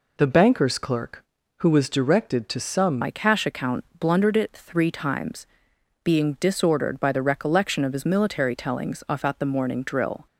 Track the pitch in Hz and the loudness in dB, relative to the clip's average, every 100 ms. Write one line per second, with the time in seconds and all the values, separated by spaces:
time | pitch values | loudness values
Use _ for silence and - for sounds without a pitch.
0 | _ - 143 165 220 254 135 - - 120 | _ 0 4 6 6 4 0 0 -4 -4
1 | 123 - _ _ _ _ 175 151 135 139 | -4 -16 _ _ _ _ 4 4 2 0
2 | 131 196 - 123 107 123 - - 190 127 | 2 2 2 -4 -4 -8 -4 0 0 0
3 | 139 - 214 214 147 - 131 123 - _ | -4 0 0 2 -2 -4 -4 -4 -8 _
4 | 160 175 208 214 - - - 170 165 - | 0 2 2 0 -2 -10 -6 0 0 -2
5 | 143 135 - - - _ _ _ _ _ | -4 -4 -6 -12 -20 _ _ _ _ _
6 | - 156 151 139 180 185 175 151 - 135 | 0 2 0 0 -2 2 2 2 -2 -2
7 | 139 135 135 139 147 175 202 - 135 135 | -2 0 0 -2 0 0 0 -2 -2 -2
8 | 165 190 208 - 131 123 139 127 - - | 0 0 0 0 -2 -2 -4 -4 -6 -8
9 | - 143 143 - 143 135 127 123 131 135 | -6 -4 -4 -2 -2 -2 -2 -4 -4 -2
10 | 101 - - | -2 -6 -12